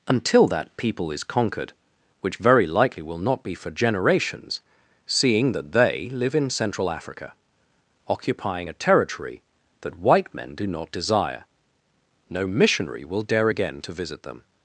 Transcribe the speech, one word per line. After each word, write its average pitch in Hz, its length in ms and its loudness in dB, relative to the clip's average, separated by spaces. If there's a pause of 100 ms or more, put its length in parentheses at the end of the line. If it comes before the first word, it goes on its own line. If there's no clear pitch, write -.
Until 135 400 6
that 85 300 -4
people 98 340 -2
is 73 120 -6
conquered 107 500 -2 (480)
which 92 160 -4
very 113 300 6
likely 98 340 2
will 80 160 -8
not 104 260 -2
be 92 120 -6
for - 160 -10
generations, 113 920 0 (460)
seeing 120 460 2
that 73 180 -6
they 95 420 2
live 127 220 -2
in 143 140 2
Central 98 420 -2
Africa, - 420 -12 (760)
occupying 95 600 -4
a 80 60 -10
territory 92 680 0 (400)
that 71 180 -8
white 143 340 4
men 64 220 -12
do 104 120 -4
not 82 260 -6
desire 87 540 -2 (840)
no 95 180 -2
missionary 92 580 0
will 95 180 -4
dare 110 260 2
again 85 340 -2
to 98 100 -12
visit 82 320 -8
them." 60 220 -14 (180)